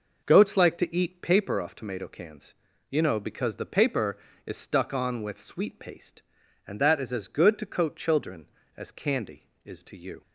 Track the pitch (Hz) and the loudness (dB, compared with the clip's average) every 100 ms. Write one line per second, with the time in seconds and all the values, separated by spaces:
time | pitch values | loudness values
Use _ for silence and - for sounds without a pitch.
0 | _ _ - 165 208 196 175 - 175 175 | _ _ 6 8 8 6 2 2 -2 0
1 | 180 _ - 190 196 107 87 - 107 92 | -2 _ 0 2 2 -4 -4 -10 -8 -8
2 | 90 - 82 76 - _ _ _ _ 143 | -8 -10 -14 -14 -20 _ _ _ _ -2
3 | 160 110 107 - 123 - 107 185 240 143 | 0 0 -4 -4 -4 -4 -2 2 2 2
4 | 104 - - _ - 107 - 139 127 135 | -2 -4 -18 _ -10 -10 0 0 0 -2
5 | 127 120 104 101 - - 208 _ - - | -2 -4 -6 -8 -12 -8 -8 _ -14 -14
6 | - - _ _ _ _ - 104 143 151 | -18 -20 _ _ _ _ -14 0 2 2
7 | 123 120 98 - 185 220 - - 160 - | -2 -4 -4 4 4 4 -6 -2 -2 -2
8 | - 151 95 90 73 _ _ - - - | 0 0 0 -12 -16 _ _ -14 -14 -6
9 | 147 135 110 73 _ _ 110 90 - 95 | -4 -4 -4 -12 _ _ -16 -14 -14 -14
10 | 90 80 _ | -12 -12 _